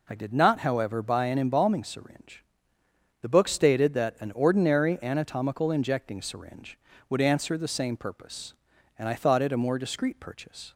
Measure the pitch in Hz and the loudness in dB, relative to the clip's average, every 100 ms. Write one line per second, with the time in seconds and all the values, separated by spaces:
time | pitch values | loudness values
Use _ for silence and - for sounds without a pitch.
0 | - 107 107 127 185 226 147 120 110 113 | -14 -12 -4 4 4 4 0 0 0 -4
1 | 110 120 123 135 131 139 202 185 104 - | 0 0 0 0 0 2 2 0 -6 -14
2 | - - - - _ _ _ _ _ _ | -16 -20 -20 -20 _ _ _ _ _ _
3 | _ _ 120 165 202 - 156 131 147 135 | _ _ 4 4 4 4 4 6 2 2
4 | 113 - 104 110 147 202 170 147 156 175 | -4 -6 -10 0 2 4 4 4 2 -2
5 | 120 143 151 127 135 - 160 156 127 131 | -4 -4 -4 -4 -4 -2 -2 0 0 -2
6 | - 98 - 95 85 - - - _ - | -4 -10 -10 -12 -16 -18 -20 -20 _ -20
7 | _ 131 143 147 - 160 160 - 127 117 | _ 0 2 2 -2 -6 -4 -4 -4 -4
8 | 101 - - - - _ _ _ _ - | -8 -10 -18 -16 -16 _ _ _ _ -8
9 | 110 117 151 127 139 123 123 127 127 - | -6 0 2 4 2 0 -2 -4 -6 -4
10 | 254 - - - - - - | -6 -6 -16 -16 -18 -18 -18